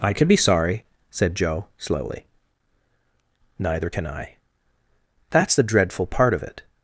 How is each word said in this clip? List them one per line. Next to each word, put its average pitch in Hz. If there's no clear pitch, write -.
"I 101
can 151
be 202
sorry," 90
said 87
Joe, 80
slowly. 60
"Neither 85
can 85
I. 67
That's 175
the 135
dreadful 101
part 123
of 80
it! -